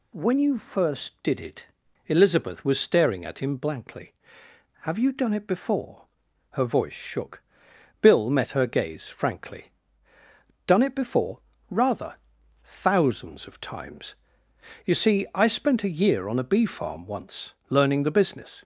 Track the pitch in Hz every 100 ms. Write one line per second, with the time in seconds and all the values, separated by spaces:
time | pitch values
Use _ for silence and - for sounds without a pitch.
0 | _ 185 180 277 285 254 - - 170 139
1 | - _ - 110 80 - - _ _ _
2 | - 165 190 151 98 87 135 135 - 175
3 | 147 95 82 - 139 135 147 135 - 87
4 | 85 _ _ - - _ _ _ - 185
5 | 262 269 240 208 208 185 - 185 - -
6 | _ _ _ _ _ - 123 135 80 -
7 | - - - - _ _ _ - _ _
8 | 214 151 110 143 117 139 123 - 87 78
9 | - - 139 92 - 87 - _ _ _
10 | _ _ - _ _ _ - 185 269 269
11 | 254 - 87 - _ _ _ 185 262 220
12 | - - _ _ _ _ - - 185 190
13 | 175 107 85 - - - - - 67 -
14 | - - _ _ _ _ - - - 175
15 | 220 202 190 180 220 - 294 247 202 156
16 | 202 107 95 120 127 214 220 - 80 80
17 | 90 101 87 - - _ _ 135 139 139
18 | 143 165 190 - - -